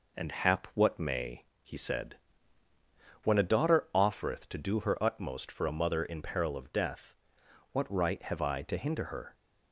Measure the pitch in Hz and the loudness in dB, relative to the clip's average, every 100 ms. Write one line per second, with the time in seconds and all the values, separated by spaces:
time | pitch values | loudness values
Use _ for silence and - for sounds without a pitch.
0 | _ - 80 - - 92 - - 104 - | _ -6 -6 2 4 4 0 2 2 4
1 | 76 64 62 60 _ _ - 69 - 60 | -2 -2 -4 -10 _ _ -10 -6 -4 -4
2 | 57 - _ _ _ _ _ _ _ _ | -6 -14 _ _ _ _ _ _ _ _
3 | - - - 104 92 110 165 165 - 95 | -20 -4 2 4 4 2 6 4 4 2
4 | 104 - 73 64 - 85 85 107 107 95 | 2 2 -6 -6 -8 -6 -2 0 0 2
5 | 107 - 82 65 - - 78 78 82 80 | 0 0 -6 -6 -8 -4 -2 0 0 0
6 | 78 80 - 92 82 69 65 104 82 - | -2 -6 -4 -2 -2 -4 -4 -2 -2 -4
7 | - _ _ _ _ - _ 131 - 98 | -16 _ _ _ _ -20 _ -4 -2 0
8 | 85 - - 85 73 69 71 92 135 160 | 0 0 -4 -2 0 -2 -4 -4 -2 -4
9 | - 65 - _ _ _ _ | -4 -8 -10 _ _ _ _